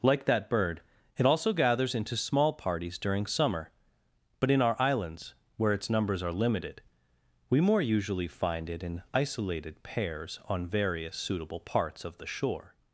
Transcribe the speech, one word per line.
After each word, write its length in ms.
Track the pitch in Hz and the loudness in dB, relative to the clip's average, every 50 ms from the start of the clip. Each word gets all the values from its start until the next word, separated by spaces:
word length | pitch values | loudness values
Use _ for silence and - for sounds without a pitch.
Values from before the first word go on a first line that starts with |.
| - | 6
Like 220 | 131 139 139 - | 4 4 4 2
that 240 | - 123 107 98 - | 2 2 2 0 0
bird, 320 | - 110 95 87 82 85 - _ _ _ _ _ _ | 2 2 2 2 -2 -6 -12 _ _ _ _ _ _
it 100 | - 123 | 4 4
also 260 | 131 151 160 - 220 214 | 4 4 4 2 -2 0
gathers 400 | 170 139 123 120 120 131 123 - | 2 2 2 4 2 0 -2 -2
into 240 | 113 107 - 120 | -4 -4 -4 -4
small 360 | 107 - - - 139 147 156 151 | -6 -4 -2 2 2 2 2 0
parties 440 | - - 92 87 85 85 87 85 | -2 -4 -4 -4 -2 -4 -8 -8
during 300 | - - 101 98 98 101 | -4 -2 -2 0 0 -2
summer; 440 | - - - 156 131 92 82 80 - _ _ _ _ _ _ _ _ _ _ _ _ _ _ | -4 0 0 0 0 0 -2 -6 -8 _ _ _ _ _ _ _ _ _ _ _ _ _ _
but 100 | - 127 | 2 2
in 100 | 139 135 | 4 4
our 160 | 127 117 113 - | 4 4 2 2
islands, 560 | 127 139 139 113 92 82 80 85 - - - _ _ _ _ - | 2 2 2 0 -2 -4 -8 -12 -14 -18 -18 _ _ _ _ 0
where 160 | 110 107 104 | 2 2 2
its 160 | 98 - - | 0 0 0
numbers 320 | 113 110 107 101 98 87 | 2 2 2 2 0 0
are 100 | 90 87 | -2 -2
limited, 480 | 85 92 113 120 113 90 - 73 - - - - _ _ _ _ _ _ _ _ _ _ _ _ | 0 0 2 2 0 0 -4 -6 -12 -14 -20 -20 _ _ _ _ _ _ _ _ _ _ _ _
we 100 | 123 143 | 2 4
more 220 | 175 196 220 208 | 4 4 4 4
usually 440 | 156 117 110 107 98 104 98 90 87 | 4 2 2 2 2 0 -2 -2 -2
find 440 | 82 - - 95 87 82 82 82 82 | -4 -2 -2 -2 0 0 -2 -4 -6
it 120 | 85 85 | -6 -6
in 200 | 90 85 85 85 - _ | -4 -6 -6 -6 -8 _
isolated 720 | - 131 143 139 - - 107 92 87 78 71 78 76 _ _ | 0 0 0 0 -2 -4 -2 -2 -2 -4 -6 -10 -14 _ _
pairs 560 | - - 120 104 85 80 76 85 - - - - - | -8 -4 -4 -2 -2 -4 -8 -10 -10 -12 -16 -4 -4
on 220 | 101 90 90 85 | -2 -2 -2 -2
various 480 | 98 104 101 95 87 82 80 80 - - | 0 0 0 0 0 -2 -6 -8 -8 -10
suitable 420 | - - 98 87 80 76 85 85 | -4 -4 -2 -4 -2 -6 -8 -10
parts 460 | - - - 113 87 78 - - - | -10 -2 0 0 0 0 -6 -10 -12
of 100 | 85 87 | -12 -12
the 100 | - - | -10 -12
shore. 500 | - - - - 131 95 78 - - _ _ _ _ | -10 -6 -4 -2 -2 -2 -4 -8 -16 _ _ _ _